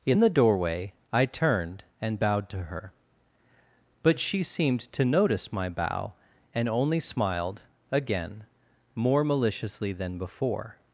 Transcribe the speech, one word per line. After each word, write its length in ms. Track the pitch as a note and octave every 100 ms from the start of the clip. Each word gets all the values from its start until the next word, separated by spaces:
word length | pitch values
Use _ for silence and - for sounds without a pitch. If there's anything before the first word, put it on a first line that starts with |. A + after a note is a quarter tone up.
In 140 | - F3
the 100 | A3+
doorway, 640 | D#3 A#2 G2 F2 E2 G2 _ _
I 120 | A#2
turned 580 | C3 - D#3+ G#2 E2+ F#2+ _ _
and 180 | A2 G#2+
bowed 300 | G#2+ G#2 G2
to 140 | G2
her. 300 | E2 E2+ - _ _ _ _ _ _ _ _ _ _ _
But 160 | D#3+ D#3+
she 240 | - G3
seemed 360 | F3+ - C#3 B2+ -
to 120 | -
notice 480 | B2+ D3+ G3+ G2+ -
my 160 | G2+ F#2
bow, 440 | F2 E2+ F#2 G2+ - _ _ _
and 140 | A#2 A#2
only 320 | A2+ C#3+ E3
smiled 640 | - - G2+ F2 F2 G2+ - _ _
again, 540 | C#3 B2 F#2+ E2 G#2+ G#2+ _ _ _ _ -
more 280 | A#2+ C#3
maliciously 680 | D3+ C#3+ A#2 - G#2+ - G2+
than 260 | F#2 F#2 F2+
before. 600 | F2+ - C3 G2+ A2 - _